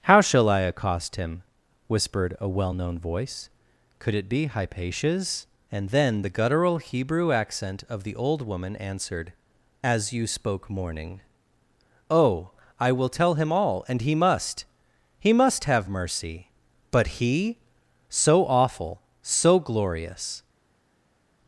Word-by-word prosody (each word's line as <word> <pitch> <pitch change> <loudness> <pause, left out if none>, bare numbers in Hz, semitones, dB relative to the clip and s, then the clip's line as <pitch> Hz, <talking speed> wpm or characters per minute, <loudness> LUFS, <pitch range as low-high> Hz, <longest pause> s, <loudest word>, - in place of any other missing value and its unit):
How 200 +3 +11
shall 130 - +5
I 100 -1 +4
accost 90 -1 -3
him?' 85 0 -7 0.4
whispered 95 -4 -1
a 100 - -4
well 95 -1 -2
known 90 -1 -5
voice 85 +10 -6 0.5
could 115 - -3
it 100 -2 -3
be 145 +6 0
Hypatia's? 115 - -3 0.3
And 100 -1 -5
then 125 -7 +2
the 100 - -4
guttural 155 - +2
Hebrew 155 +5 -1
accent 100 -4 -2
of 110 -5 -8
the 105 - -8
old 140 +4 -1
woman 100 -3 -7
answered 95 -3 -7 0.5
'As 115 -3 0
you 115 -2 -3
spoke 100 -3 -4
morning' 90 -1 -8 0.9
'Oh! 95 - +4 0.3
I 125 +1 +3
will 130 0 0
tell 170 +7 +3
him 160 0 0
all, 195 +3 +1
and 125 -2 -2
he 150 +5 +1
must 180 +4 +1 0.5
he 210 - +4
must 255 +1 +5
have 120 -9 +1
mercy! 90 -2 -6 0.4
But 75 +10 +1
he? 180 - 0 0.5
so 165 +4 +6
awful, 130 -1 +1 0.2
so 175 +2 +5
glorious! 90 - -4
110 Hz, 135 wpm, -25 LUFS, 95-145 Hz, 0.9 s, How